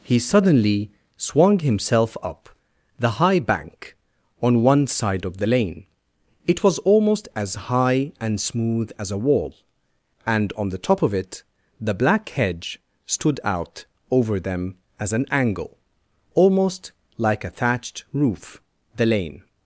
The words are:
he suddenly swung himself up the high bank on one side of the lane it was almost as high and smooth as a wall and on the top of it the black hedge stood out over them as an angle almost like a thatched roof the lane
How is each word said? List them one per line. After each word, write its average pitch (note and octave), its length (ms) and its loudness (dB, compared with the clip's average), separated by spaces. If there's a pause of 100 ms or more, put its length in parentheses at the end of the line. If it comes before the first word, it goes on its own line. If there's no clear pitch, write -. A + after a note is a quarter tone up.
he B2 160 2
suddenly A#2 720 2 (260)
swung F#3 420 2
himself A#2 640 0
up - 260 -12 (500)
the A#2 120 0
high F3 280 2
bank - 560 -6 (460)
on A#2+ 220 4
one C#3 240 4
side G2 380 -4
of F#2 120 -8
the G2+ 100 -2
lane A2 380 -2 (640)
it F3 160 0
was F3 160 2
almost G#3+ 560 2
as G#2 200 -6
high B2+ 640 0
and G#2+ 220 -2
smooth A2+ 560 -2
as G2 140 -8
a G2+ 60 -4
wall G#2+ 360 0 (720)
and G#2+ 320 0
on G#2 120 -2
the F#2 80 -6
top - 240 0
of G2+ 120 0
it - 300 -6 (360)
the G#2+ 140 -2
black D3+ 360 0
hedge F2+ 500 -4 (260)
stood - 380 -2
out F2+ 420 -6 (240)
over A2 300 2
them F#2 360 -6 (240)
as G#2 140 -4
an B2 180 0
angle A#2 460 -2 (580)
almost F#3+ 560 2 (260)
like A2 260 0
a F#2+ 60 -8
thatched - 540 -4 (100)
roof C3+ 480 -4 (340)
the A#2 100 0
lane G2+ 380 -2 (220)